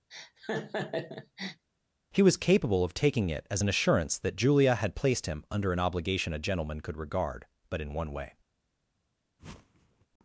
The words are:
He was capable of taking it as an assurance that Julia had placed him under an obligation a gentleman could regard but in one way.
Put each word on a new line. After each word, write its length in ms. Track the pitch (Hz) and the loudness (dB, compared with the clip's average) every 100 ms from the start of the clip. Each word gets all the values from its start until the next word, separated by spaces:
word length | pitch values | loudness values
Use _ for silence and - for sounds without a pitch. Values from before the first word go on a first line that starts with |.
| _ - - _ - 180 - - - 156 170 - - - 190 - _ _ _ _ _ | _ -20 -20 _ -6 -6 -4 -6 -4 -6 -8 -14 -16 -14 -12 -14 _ _ _ _ _
He 60 | - | 4
was 160 | 190 - | 4 4
capable 480 | - 202 131 92 | 4 4 4 2
of 80 | 90 | 0
taking 380 | - 147 120 92 | 2 2 2 0
it 160 | 76 - | -2 -4
as 140 | 101 | 0
an 80 | 101 | 0
assurance 500 | 95 - 117 73 - | 2 2 2 2 -2
that 160 | 95 | -4
Julia 400 | 95 123 143 131 | 2 4 6 6
had 220 | 120 104 - | 4 -2 0
placed 300 | 139 120 - | 0 0 -4
him 180 | 78 - | -6 -4
under 240 | 104 98 | -2 0
an 60 | 87 | 0
obligation 540 | 90 90 85 95 - | 0 0 -2 -2 -2
a 80 | 78 | -4
gentleman 400 | 82 92 76 78 | -2 -2 -2 -6
could 160 | 85 78 | -8 -8
regard 500 | 76 92 78 62 - _ _ | -4 -4 -4 -6 -16 _ _
but 100 | 87 | -6
in 140 | 73 | -4
one 180 | 76 80 | -4 -4
way. 220 | 71 69 _ _ _ _ _ _ _ _ _ _ _ - - _ _ _ _ _ _ | -6 -10 _ _ _ _ _ _ _ _ _ _ _ -20 -20 _ _ _ _ _ _